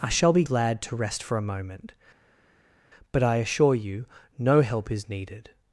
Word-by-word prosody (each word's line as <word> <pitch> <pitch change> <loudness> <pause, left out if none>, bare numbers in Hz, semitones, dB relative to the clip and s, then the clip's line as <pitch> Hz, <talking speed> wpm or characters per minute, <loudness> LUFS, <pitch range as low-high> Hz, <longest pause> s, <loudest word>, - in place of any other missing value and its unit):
I - - -2
shall 170 -1 +5
be 175 0 +4
glad 115 -7 0
to 120 - -7
rest 110 -3 -4
for 115 - -3
a 105 -1 -4
moment, 95 -1 -10 1.2
but 140 - +1
I 120 -2 +3
assure 130 +5 +3
you 105 +1 -8 0.3
no 135 +5 +6
help 110 -6 -4
is 105 -1 -6
needed." 100 +2 -12
115 Hz, 180 wpm, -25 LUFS, 105-125 Hz, 1.2 s, no